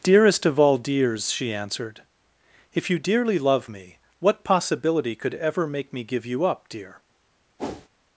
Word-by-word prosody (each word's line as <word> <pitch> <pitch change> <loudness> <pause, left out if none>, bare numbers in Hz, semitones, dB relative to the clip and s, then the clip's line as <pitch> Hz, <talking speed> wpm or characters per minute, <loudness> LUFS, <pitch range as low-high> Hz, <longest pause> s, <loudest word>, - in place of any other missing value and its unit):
'Dearest 200 -1 +6
of 150 -4 0
all 145 -3 +6
dears,' 120 -4 -1
she 120 -4 -2
answered; 105 +2 -7 0.7
'if - - -3
you 180 - +2
dearly 215 +3 +1
love 135 -4 +1
me, 95 -5 -17 0.2
what 210 +3 +2
possibility 160 - +1
could - - -6
ever 160 +1 -2
make 140 -1 -7
me 125 -3 -8
give 120 0 -5
you 125 +8 -2
up, 185 - -3
dear?' 100 -4 -14
140 Hz, 155 wpm, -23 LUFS, 115-175 Hz, 0.7 s, Dearest